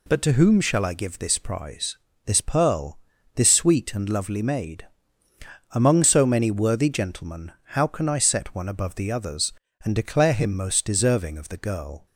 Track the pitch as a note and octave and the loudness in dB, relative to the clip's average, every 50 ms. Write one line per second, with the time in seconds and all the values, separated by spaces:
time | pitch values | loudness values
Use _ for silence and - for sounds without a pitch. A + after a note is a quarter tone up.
0 | _ - B2+ B2 - D#3 C3 B2+ E3 G#3 A3 G3+ E3+ - - G#2 G2+ F2+ F2 E2 | _ 0 -2 0 2 2 6 6 6 6 6 4 4 2 0 -2 -2 -2 -4 -6
1 | G#2 F2+ - - - E2+ - - _ - F#2+ F2+ D#2+ D2+ - - - - - _ | -8 -8 -8 -8 -2 -2 -2 -2 _ -6 -6 -6 -8 -12 -10 -10 -10 -10 -10 _
2 | _ _ _ _ _ - G#2+ - - - - D3+ F3 D3+ G2+ D#2 C#2+ C#2+ - - | _ _ _ _ _ 0 0 0 0 0 2 2 4 4 2 0 -4 -10 -12 -16
3 | - _ _ _ _ _ _ - A#2+ - - - - E3+ E3+ B2+ - - - G#2 | -20 _ _ _ _ _ _ 0 2 4 4 4 4 4 4 4 0 -4 -6 -4
4 | G2 G2 G#2+ G#2 F#2 G#2 G2+ G2+ G#2+ B2+ D3 C3 F2+ D#2+ D#2+ - - - _ _ | -2 -2 -2 -2 -2 -4 -4 -4 -2 -2 -4 -4 -6 -10 -12 -16 -18 -20 _ _
5 | _ _ _ _ _ _ _ _ - - - - _ _ - A#2 A#2+ C#3 D#3+ E3+ | _ _ _ _ _ _ _ _ -20 -20 -20 -20 _ _ 0 2 4 6 6 6
6 | D#3+ - - D#3 C3+ B2+ B2 A#2 A#2 A2 G#2 G#2 G#2+ A2 A2+ A2 C#3+ D3+ C#3 - | 4 4 4 4 4 4 2 2 2 0 0 0 0 0 2 0 0 -2 0 -2
7 | G2+ F#2 E2+ - E2+ E2 E2 E2 E2 E2+ - _ _ - - C3+ D3 D3+ - - | -6 -6 -6 -10 -12 -12 -10 -10 -14 -16 -18 _ _ -8 -2 -2 -2 -2 -2 -6
8 | D#3 D#3 D3 C#3 - - - G#2 - - - F#2+ F#2 F#2+ G2 G2 G2 F2+ - - | -4 -4 -2 0 0 0 0 0 -4 -6 -8 -6 -6 -6 -6 -6 -6 -6 -4 -6
9 | G2 G2+ A2+ B2 G2+ D#2 D2 D#2 - - - - _ _ _ _ - A2 G#2+ G#2+ | -6 -4 -4 -6 -6 -8 -4 -4 -6 -6 -6 -14 _ _ _ _ -4 -2 -2 -2
10 | - - - D3 D3+ D#3+ C#3 G#2 A#2 G#2 G2 F#2+ F#2+ F#2+ - - - - G#2 G2 | -2 0 2 4 4 4 4 0 0 -2 -2 -4 -4 -2 -2 -2 -2 0 0 2
11 | A2+ B2 B2 A2 F2 D#2 D#2 D#2 D#2 - F#2 - - G#2 G2 E2+ D2 C#2+ D2 C#2+ | 2 2 2 0 -2 -6 -10 -12 -10 -12 -12 -8 -6 -6 -6 -6 -8 -10 -14 -16
12 | _ _ _ | _ _ _